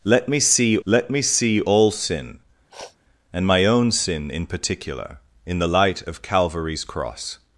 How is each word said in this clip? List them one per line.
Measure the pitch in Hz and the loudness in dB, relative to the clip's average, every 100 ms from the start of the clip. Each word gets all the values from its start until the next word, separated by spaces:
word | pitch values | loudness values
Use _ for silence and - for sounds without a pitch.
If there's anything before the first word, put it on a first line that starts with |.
Let | 98 120 123 | 4 2 2
me | 143 | -2
see | - - 117 107 | 2 2 2 2
let | - 117 - | 4 2 2
me | 139 | -4
see | 127 - 120 107 | -2 0 0 0
all | 92 104 107 | 4 4 4
sin, | - - 80 62 - _ _ _ - - _ _ _ _ | 2 -6 -6 -8 -16 _ _ _ -20 -20 _ _ _ _
and | 87 92 | -2 2
my | 92 | 4
own | 98 120 120 | 4 4 2
sin | 107 - 78 73 | 0 -2 -4 -6
in | 73 85 | -6 -6
particular, | 90 - 95 - 65 50 - _ _ - | -6 -6 -6 -6 -10 -10 -16 _ _ -6
in | 90 | -2
the | 85 | 2
light | 90 98 90 | 4 2 0
of | - 82 | -10 -12
Calvary's | - 98 87 82 80 80 | -2 0 0 -2 -6 -6
cross. | - 78 62 57 - - _ | -8 -8 -8 -8 -14 -14 _